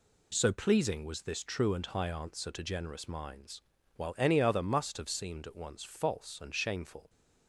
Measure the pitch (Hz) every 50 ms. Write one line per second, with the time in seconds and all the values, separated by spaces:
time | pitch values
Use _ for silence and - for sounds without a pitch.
0 | _ _ _ _ _ _ - - - 107 95 - - - 208 214 160 110 85 76
1 | 78 80 80 - - - 82 - - - - - 123 107 95 87 87 - - 95
2 | 90 87 82 80 80 85 - - - 80 82 - 85 98 95 87 85 80 71 73
3 | - - 85 78 76 71 67 67 71 - - - _ _ _ _ _ _ _ -
4 | 82 82 - - 127 147 165 151 127 117 107 98 85 95 120 147 143 - - -
5 | 78 - - - 101 90 85 78 78 82 - 87 82 76 71 - - - - -
6 | 156 156 - - - - - - - 104 - - - 120 101 90 85 - - -
7 | - - _ _ _ _ _ _ _